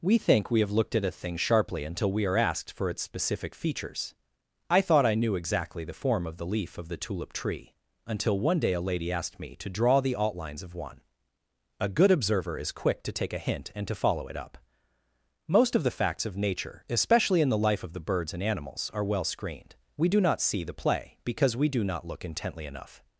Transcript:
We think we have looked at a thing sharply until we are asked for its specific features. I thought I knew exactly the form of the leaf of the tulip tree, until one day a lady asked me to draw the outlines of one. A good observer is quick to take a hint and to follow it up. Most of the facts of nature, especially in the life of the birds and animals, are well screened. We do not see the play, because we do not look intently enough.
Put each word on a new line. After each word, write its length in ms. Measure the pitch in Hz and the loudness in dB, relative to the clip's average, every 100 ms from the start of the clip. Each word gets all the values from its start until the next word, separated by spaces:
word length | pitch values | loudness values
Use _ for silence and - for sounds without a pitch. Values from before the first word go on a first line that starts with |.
We 140 | 170 226 | 4 2
think 320 | - 120 - | 6 4 6
we 120 | 113 | 2
have 100 | 104 | 4
looked 240 | 104 107 | 2 2
at 100 | 113 | 2
a 60 | 95 | 0
thing 260 | - 90 87 | -2 -6 -4
sharply 460 | - 113 101 82 | 4 4 4 -2
until 280 | 76 87 101 | -4 -2 0
we 140 | 101 | 2
are 100 | 98 | 2
asked 360 | 101 104 85 - | 2 2 -2 -8
for 180 | - 95 | -4 -4
its 140 | 82 | -4
specific 500 | - 92 - 104 87 | -8 -4 -2 -2 -4
features. 640 | - 165 - - - - _ _ _ _ _ _ | -4 -4 -4 -8 -8 -10 _ _ _ _ _ _
I 140 | 180 | 0
thought 240 | 185 156 | 4 4
I 80 | 123 | 6
knew 220 | 110 117 | 2 2
exactly 480 | 95 85 98 85 87 | 0 0 -2 -2 -8
the 100 | 80 | -8
form 320 | 80 135 104 | -4 0 0
of 120 | 85 82 | 0 -4
the 80 | |
leaf 340 | 87 107 85 - | -2 -2 -4 -8
of 80 | 82 | -8
the 100 | 85 | -8
tulip 360 | - 95 76 | -6 -6 -6
tree, 420 | - 110 76 57 _ _ _ - | -4 -4 -4 -10 _ _ _ -8
until 340 | 107 117 98 | -2 0 2
one 200 | 123 180 | 2 2
day 120 | 110 | 2
a 80 | 90 | 0
lady 320 | 90 90 85 | 0 -2 -2
asked 280 | 87 - - | -4 -6 -10
me 180 | 71 64 | -14 -8
to 100 | 104 | -8
draw 320 | 92 120 135 | 0 2 4
the 160 | 131 107 | 2 -2
outlines 480 | 107 87 80 76 | -2 -2 -8 -10
of 100 | 87 | -10
one. 280 | 87 73 65 _ _ _ _ _ _ _ _ | -10 -10 -12 _ _ _ _ _ _ _ _
A 80 | 104 | -4
good 220 | 98 190 | 4 6
observer 460 | 180 104 104 85 73 | 6 4 0 0 -6
is 140 | 73 | -6
quick 320 | - - - | -2 0 0
to 80 | - | -6
take 220 | - 95 | -4 -4
a 120 | 87 - | -2 -4
hint 280 | 80 - 104 | -4 -6 -8
and 100 | 101 | -6
to 80 | |
follow 340 | 104 117 82 67 | 0 0 0 -4
it 100 | 73 | -8
up. 220 | 64 - _ _ _ _ _ _ _ _ - | -10 -16 _ _ _ _ _ _ _ _ 2
Most 280 | 190 247 | 4 4
of 80 | 208 | 2
the 80 | 135 | 0
facts 360 | - 95 85 110 | 0 -2 -2 -6
of 100 | 92 | -2
nature, 480 | 101 92 - - - | -2 -2 -6 -12 -4
especially 500 | 117 - 233 226 180 | -2 4 4 4 2
in 80 | 143 | 4
the 80 | 110 | 4
life 260 | 107 107 | 2 0
of 120 | 87 | -4
the 60 | 87 | -8
birds 340 | 80 92 80 | -2 -2 -2
and 100 | 87 | -4
animals, 460 | 101 95 71 - - | -2 -2 -6 -10 -8
are 120 | 107 | -4
well 200 | 101 101 | 0 0
screened. 520 | 85 - 92 73 - - _ - | -2 -4 -8 -8 -14 -20 _ -2
We 140 | 170 | 2
do 100 | 208 | 4
not 220 | 180 117 | 4 2
see 200 | - 101 | -2 -2
the 120 | 82 | -4
play, 460 | - 156 90 - _ | -2 0 0 -4 _
because 320 | - - 135 113 | -6 2 2 2
we 140 | 147 | 0
do 140 | 127 | 2
not 220 | 98 85 85 | 0 -2 -6
look 160 | 76 | -8
intently 440 | 85 80 92 80 76 | -6 -6 -6 -6 -10
enough. 360 | 67 - - _ | -10 -14 -20 _